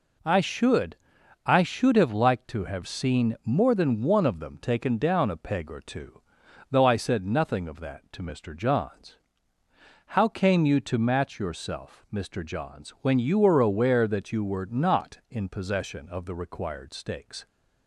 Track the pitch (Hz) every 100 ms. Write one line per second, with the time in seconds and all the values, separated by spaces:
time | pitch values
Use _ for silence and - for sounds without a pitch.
0 | _ _ 160 190 - - 247 208 90 -
1 | _ _ _ _ - 160 175 - 254 226
2 | 143 104 123 127 - 113 90 95 92 -
3 | 131 127 117 110 - 147 254 214 156 107
4 | 131 214 151 82 76 71 - 120 135 113
5 | 147 180 123 82 - 95 78 73 - 87
6 | 67 - _ _ _ - - 131 131 117
7 | - 117 92 127 160 98 85 78 78 71
8 | _ - 85 76 - 76 120 135 73 -
9 | - _ _ _ _ _ _ _ - _
10 | _ - 220 - 190 180 151 143 - 123
11 | 117 131 139 - 98 82 - 73 69 -
12 | _ 104 92 98 80 87 69 - 73 -
13 | 135 131 117 208 202 156 113 101 127 123
14 | 110 104 - 110 101 95 95 120 175 139
15 | - - _ 113 98 - 92 98 90 82
16 | 85 92 90 87 87 - 82 71 67 -
17 | - 80 - - - _ _ _